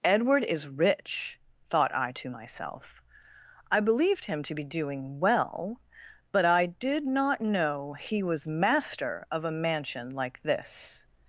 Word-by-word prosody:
"Edward 240 +9 +5
is 155 -3 -1
rich," 160 - 0 0.3
thought - - +2
I - - 0
to - - -7
myself. - - -8 0.7
'I - - +5
believed 305 - +3
him 150 - -3
to 155 - -6
be 150 0 -5
doing 140 -2 -5
well 205 0 +1 0.5
but 195 -3 +4
I 175 +1 +6
did 270 - -2
not 275 -1 +1
know 150 -9 0
he 200 +8 -3
was 165 -4 -1
master 285 - +1
of 160 0 -3
a 165 - -2
mansion 155 -6 -2
like 130 -1 -5
this. - - 0
170 Hz, 145 wpm, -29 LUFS, 150-235 Hz, 0.7 s, I